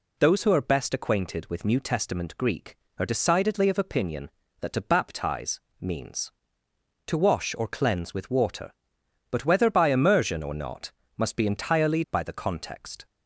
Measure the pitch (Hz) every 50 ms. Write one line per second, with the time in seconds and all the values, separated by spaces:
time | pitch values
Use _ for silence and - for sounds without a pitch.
0 | _ _ _ _ - 151 185 190 - 220 190 147 127 - 135 139 - - - 123
1 | - - 113 98 92 - - 80 78 - 87 - - 104 113 135 - - 123 110
2 | - - 95 87 87 85 - - 123 123 87 - _ - - _ _ _ _ -
3 | - 98 117 - - - 170 185 196 214 208 - 196 196 190 - 190 - - 131
4 | 98 85 78 71 69 - _ _ _ _ _ _ - 87 - 107 98 _ 170 180
5 | - - - - - 80 73 60 64 - - - _ _ _ _ - 92 85 71
6 | 62 - - - - - _ _ _ _ _ _ _ _ _ _ _ _ _ _
7 | _ - - 156 175 202 147 92 - - - - 113 - - - 143 120 101 87
8 | 85 - - 98 - - 127 131 117 95 - - - - _ _ _ _ _ _
9 | _ _ _ _ _ _ - 117 120 151 175 175 226 226 220 185 165 151 135 127
10 | 135 185 214 175 117 - 90 78 76 71 73 76 73 62 - - - - _ _
11 | _ _ _ - 113 - - - 110 101 101 - - - 165 160 156 156 156 165
12 | 160 _ - 87 80 - - - - 98 87 73 - - - - - - - -
13 | - _ _ _ _